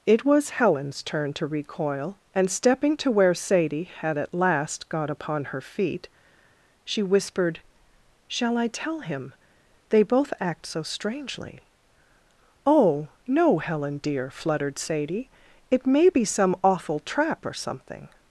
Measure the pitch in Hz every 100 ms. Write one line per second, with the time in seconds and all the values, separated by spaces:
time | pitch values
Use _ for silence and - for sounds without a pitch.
0 | - 226 269 294 285 - 233 143 143 -
1 | - 160 143 143 151 151 147 - 151 139
2 | 151 196 _ 196 190 - 247 262 294 302
3 | 277 208 185 170 - 190 156 151 180 -
4 | 160 147 - 180 185 151 156 - - 160
5 | 147 143 - 151 135 135 - - 180 180
6 | - _ _ _ _ _ _ _ - -
7 | 196 196 - - 175 165 _ _ _ _
8 | _ _ _ - 240 240 233 - 302 320
9 | 196 135 131 _ _ _ _ _ _ 220
10 | 208 247 285 - 180 156 - 165 156 -
11 | 208 269 262 - - - _ _ _ _
12 | _ _ _ _ _ _ 269 302 196 147
13 | 151 _ - 285 339 170 156 156 143 143
14 | 151 139 131 - 160 151 143 139 - 156
15 | 147 196 262 _ _ _ _ 254 262 277
16 | 370 277 214 - 190 175 190 185 - 151
17 | - - 311 - - - - 131 _ -
18 | - _ _